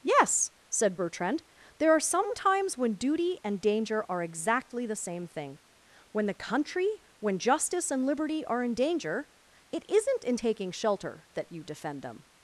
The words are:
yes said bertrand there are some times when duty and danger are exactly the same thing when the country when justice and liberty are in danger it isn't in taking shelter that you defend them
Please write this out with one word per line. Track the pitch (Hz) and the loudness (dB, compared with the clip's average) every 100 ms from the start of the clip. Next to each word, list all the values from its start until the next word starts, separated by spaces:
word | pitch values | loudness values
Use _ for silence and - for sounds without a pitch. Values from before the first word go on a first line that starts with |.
yes | 277 523 - - - - _ | 6 6 6 2 0 -6 _
said | - 208 | 2 2
bertrand | 180 170 - 180 311 - - - - | 2 -6 -2 -2 -2 -6 -20 -20 2
there | 320 | 4
are | 320 | 6
some | - 349 415 | 4 0 0
times | 453 392 381 392 - | 2 2 4 0 0
when | 240 | 0
duty | 196 254 330 349 370 | 0 0 2 0 -2
and | 208 202 | -4 0
danger | 208 214 214 220 - | 2 2 0 -2 -2
are | 180 | -4
exactly | 170 165 165 240 - 240 | -4 -2 0 0 0 -8
the | 240 | -6
same | 214 - 175 175 | -6 -6 -8 -8
thing | - 139 139 _ _ _ - - | -8 -10 -14 _ _ _ -20 -6
when | 214 | -2
the | 208 | -2
country | - - 240 294 359 381 427 _ _ | -2 -2 -2 0 0 -2 -2 _ _
when | 208 190 | -2 0
justice | 220 311 - 359 - | 2 2 2 -2 0
and | 269 | 0
liberty | 262 294 311 311 | 0 0 -2 -4
are | - 233 | -2 -2
in | 247 | 0
danger | 233 277 349 156 196 302 _ _ - _ | 0 0 0 -2 -6 -8 _ _ -20 _
it | - - | -10 2
isn't | 403 440 523 | 2 2 -2
in | - | 0
taking | 247 233 214 190 | 0 0 -2 -4
shelter | - 220 202 160 135 - | -2 0 0 -4 -10 -10
that | - 147 | -8 -8
you | 170 | -10
defend | 156 151 160 143 | -12 -8 -8 -8
them | 127 110 - _ | -10 -14 -20 _